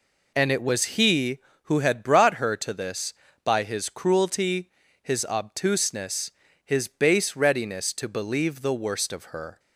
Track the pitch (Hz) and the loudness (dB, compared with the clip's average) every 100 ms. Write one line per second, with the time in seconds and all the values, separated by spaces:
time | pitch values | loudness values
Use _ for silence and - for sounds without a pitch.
0 | _ _ _ 139 135 135 123 123 - - | _ _ _ 0 2 0 0 0 -2 2
1 | 220 160 123 135 _ _ - 151 135 117 | 4 4 0 -6 _ _ -2 2 2 0
2 | 117 156 226 185 120 107 - 101 92 92 | 4 6 6 2 -4 -4 -6 -6 -8 -6
3 | - - _ _ - 110 104 110 - - | -10 -12 _ _ 2 2 0 -4 -6 -4
4 | 185 185 190 - 185 180 180 _ _ _ | 2 2 2 0 -2 -2 -6 _ _ _
5 | - 127 - 110 104 - 190 202 - 107 | -4 -4 -2 -4 -4 -2 0 0 -2 -4
6 | 95 - - _ _ _ _ 139 117 _ | -6 -6 -8 _ _ _ _ -2 -2 _
7 | 147 196 - 131 143 131 110 95 - - | 4 4 0 2 2 2 -4 -6 -6 -6
8 | 120 107 104 131 160 139 135 127 107 101 | -6 -6 -2 -2 -2 -2 -4 -2 -4 -4
9 | - 87 - 82 82 - _ | -4 -6 -10 -12 -12 -14 _